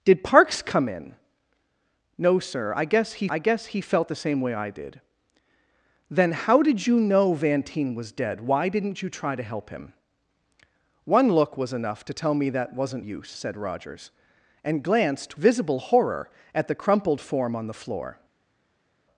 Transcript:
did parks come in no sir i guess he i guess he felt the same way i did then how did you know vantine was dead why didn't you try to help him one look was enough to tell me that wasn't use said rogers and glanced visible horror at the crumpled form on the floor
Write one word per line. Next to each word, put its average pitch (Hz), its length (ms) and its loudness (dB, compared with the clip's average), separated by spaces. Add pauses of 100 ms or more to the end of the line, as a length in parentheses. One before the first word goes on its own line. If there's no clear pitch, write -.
did 185 200 6
parks - 400 6
come 143 260 0
in 82 240 -12 (1040)
no 180 220 4
sir 110 360 -6
i 151 100 0
guess 214 280 0
he 202 160 -4
i 160 100 -2
guess 220 280 0
he 202 140 -4
felt 170 300 0
the 147 80 -6
same 143 260 -2
way 123 100 -2
i 104 180 -6
did 73 300 -14 (1080)
then 170 220 4
how 233 300 4
did 269 240 2
you 240 140 4
know 196 320 4
vantine 147 640 0
was 113 180 -8
dead 110 300 -4
why 139 260 0
didn't 196 340 -4
you 190 60 -6
try 143 260 -6
to 123 80 -6
help 107 280 -10
him 71 240 -14 (1120)
one 226 260 4
look 151 240 2
was 127 160 -4
enough 113 320 -6
to 143 100 -10
tell 156 200 -2
me 143 160 0
that 120 260 -4
wasn't 127 300 -4
use 98 320 -10
said 104 260 -10
rogers 87 540 -10 (520)
and 147 200 -4
glanced 165 560 -2
visible 165 440 2
horror 123 500 0 (240)
at 156 140 -2
the 147 80 -2
crumpled 196 460 0
form 123 340 -2
on 110 120 -8
the 110 60 -10
floor 73 460 -10 (1000)